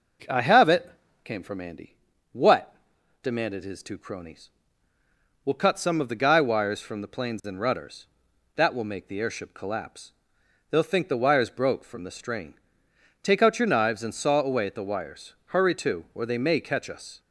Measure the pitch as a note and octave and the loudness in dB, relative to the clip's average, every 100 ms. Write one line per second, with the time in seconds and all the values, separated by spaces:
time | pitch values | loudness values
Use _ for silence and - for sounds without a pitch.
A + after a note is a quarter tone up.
0 | _ _ - C3 A#2+ A#3 F3+ F3 - _ | _ _ -4 -2 8 8 8 4 0 _
1 | _ _ - G#2+ - G2 F2+ D#2+ - _ | _ _ -10 -10 -8 -10 -10 -12 -18 _
2 | _ _ _ A2+ F3+ C#3+ - _ _ _ | _ _ _ 2 6 6 2 _ _ _
3 | _ _ C3 A#2 A2 G2 F#2+ F2+ - G2 | _ _ -4 -4 -4 -6 -10 -12 -12 -12
4 | - G2 E2 D2+ - _ _ _ _ _ | -10 -12 -12 -18 -20 _ _ _ _ _
5 | _ _ _ _ - C3+ G3 - F3 E3 | _ _ _ _ -4 2 2 2 -2 -2
6 | B2 A2 C3+ D#3+ C3 A2 G#2 G#2 - G#2+ | -4 0 4 4 4 0 0 -4 -8 -10
7 | G2+ - B2 A2 G#2 F#2 A#2+ F#2+ C#2+ - | -10 -8 -6 -6 -10 -4 -2 -2 -8 -20
8 | - _ _ _ _ - D#3+ B2+ G#2+ G2 | -20 _ _ _ _ 0 0 0 -6 -8
9 | - G2+ A2+ - F2+ - G2 A2 - - | -8 -6 -6 -6 -14 -12 -8 -8 -8 -18
10 | - _ _ _ _ _ _ D3+ D#3 F#3+ | -20 _ _ _ _ _ _ -2 0 -2
11 | D#3+ B2 B2+ C#3+ A2+ - C3 G#2+ - - | -2 0 2 2 2 -2 -2 -2 -8 -14
12 | F2+ - - A2+ D#2 - _ _ _ _ | -14 -12 -10 -8 -10 -20 _ _ _ _
13 | _ _ - G3 A3+ A3 A#3 B2 A2 A2 | _ _ 0 4 4 4 2 4 2 0
14 | A2+ - D3 D3 C3+ B2+ G2+ A2+ G2 G2+ | -8 -2 2 2 2 -2 -2 -6 -6 -6
15 | D2+ - - _ _ F3+ F#3+ E3 C3+ F2 | -6 -16 -20 _ _ 0 0 0 -2 -4
16 | - - A#2 A#2+ C#3+ D3+ - C3+ - - | -8 -8 -4 -2 0 0 -2 -6 -6 -16
17 | - - _ | -16 -20 _